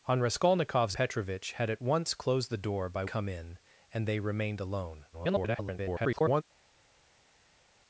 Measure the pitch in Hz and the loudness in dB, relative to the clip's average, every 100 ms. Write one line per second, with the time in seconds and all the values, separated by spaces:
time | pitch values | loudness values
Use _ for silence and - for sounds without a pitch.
0 | - 127 120 - 175 185 147 131 113 98 | 2 2 2 4 4 4 2 2 2 2
1 | 127 - 98 95 - - 113 110 123 160 | 0 0 -4 -4 -6 -2 -2 0 2 0
2 | 165 - - 131 123 110 104 98 92 95 | 0 -2 0 0 0 -4 -2 -2 -2 -2
3 | 95 110 98 90 82 98 _ - _ 113 | -2 -2 -2 -6 -10 -14 _ -20 _ -2
4 | 107 107 104 107 107 104 95 98 87 78 | 0 0 0 0 -2 -2 -4 -4 -4 -10
5 | 73 82 87 196 - - 98 92 95 87 | -16 -4 0 0 0 -2 -4 -4 -2 0
6 | 113 147 160 147 - _ _ _ _ _ | 0 2 4 2 0 _ _ _ _ _
7 | _ _ _ _ _ _ _ _ | _ _ _ _ _ _ _ _